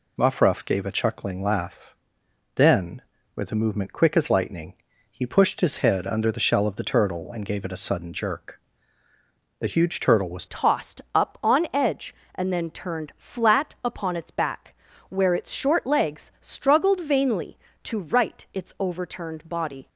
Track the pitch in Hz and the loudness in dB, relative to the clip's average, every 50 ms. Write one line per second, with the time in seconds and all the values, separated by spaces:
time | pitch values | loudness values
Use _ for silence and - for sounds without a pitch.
0 | _ _ _ - 127 131 - - 120 98 90 - - - 107 101 95 98 - - | _ _ _ 2 2 2 4 4 4 4 4 0 -4 -2 -2 -2 -2 -4 -4 -2
1 | - 113 - - - 101 92 92 95 101 107 92 87 87 - - - - _ _ | -2 -2 -2 -4 -8 -6 -6 -2 -2 0 0 0 -2 -6 -12 -20 -20 -20 _ _
2 | _ _ _ _ _ _ _ _ _ _ _ - 135 160 143 101 90 85 101 120 | _ _ _ _ _ _ _ _ _ _ _ 4 4 6 6 4 0 -4 -10 -14
3 | _ _ _ _ _ _ _ - 107 - 110 107 113 113 95 104 98 - - - | _ _ _ _ _ _ _ -6 -4 -2 -2 0 0 0 0 -2 -4 -4 2 2
4 | 170 151 - 170 - - 113 95 - - 98 85 80 87 - _ _ _ _ _ | 2 4 4 2 2 4 2 2 2 -2 -6 -10 -12 -12 -16 _ _ _ _ _
5 | _ _ _ _ 127 - - - 196 - - - - 147 - - - 120 98 92 | _ _ _ _ -6 2 4 4 4 4 2 0 0 0 0 2 2 2 2 2
6 | 90 98 110 110 110 113 104 - - - 120 104 104 107 98 - 110 - - 123 | -2 -2 -2 0 0 0 0 0 0 2 2 2 2 0 -2 -4 -6 0 2 2
7 | 107 95 90 85 90 - 113 113 104 101 104 101 98 92 95 - - - 98 87 | 2 2 -2 -6 -8 -8 -8 -8 -4 -4 -4 -4 -4 -6 -4 -4 -2 -2 -2 -4
8 | 85 85 82 - - 98 85 - _ - - _ _ _ _ _ _ _ _ _ | -4 -10 -8 -6 -6 -6 -6 -8 _ -20 -20 _ _ _ _ _ _ _ _ _
9 | _ _ _ _ _ _ _ _ _ _ _ _ - 104 - 165 170 170 - - | _ _ _ _ _ _ _ _ _ _ _ _ -8 -2 0 0 0 0 -2 -2
10 | - - 120 101 98 87 87 87 - _ - - - 220 143 123 - - - - | 4 4 4 4 2 -2 -4 -6 -6 _ -4 0 2 2 2 2 -2 -10 -10 -12
11 | - _ - 160 190 - _ - - 220 240 302 349 - - 285 277 202 143 - | -16 _ 0 0 0 0 _ -4 0 2 2 2 0 0 0 0 0 0 -2 -4
12 | - - _ _ _ _ - - 185 190 180 175 170 160 _ - - 185 165 160 | -10 -14 _ _ _ _ -8 -6 -4 -2 -2 -2 -4 -4 _ -10 -8 -6 -6 -6
13 | 156 - - _ - - - 240 226 220 214 262 311 _ - _ - - _ - | -8 -10 -14 _ -20 -16 0 4 6 6 6 4 2 _ -12 _ -6 -6 _ -2
14 | - 185 175 170 165 - _ - 160 139 - - _ - _ _ _ _ - - | -4 -2 -2 -4 -6 -6 _ -2 -2 -2 -2 -8 _ -20 _ _ _ _ -20 -20
15 | _ _ 190 190 190 185 175 175 - - - - - 269 320 339 - 254 294 294 | _ _ -2 2 2 2 2 0 0 -4 -6 -2 2 2 2 2 0 0 0 0
16 | 214 151 151 - - - _ _ - - - - - 269 285 311 311 392 403 370 | 0 -2 -4 -10 -16 -18 _ _ -12 -10 -10 -2 2 2 4 4 4 2 0 0
17 | 330 277 294 269 277 262 226 175 - - - _ _ _ _ _ _ - 233 214 | 0 0 0 2 2 2 0 -2 -4 -8 -12 _ _ _ _ _ _ -6 -6 -6
18 | 170 143 - 247 226 - - - - _ _ 190 180 - - _ 196 185 170 165 | -4 0 0 0 0 0 -6 -16 -20 _ _ -8 -8 -8 -6 _ -4 -2 -2 -4
19 | 180 170 - - 170 165 160 156 - 160 170 170 165 143 135 135 - _ _ | -6 -8 -8 -8 -8 -8 -8 -10 -8 -6 -4 -4 -4 -4 -6 -10 -16 _ _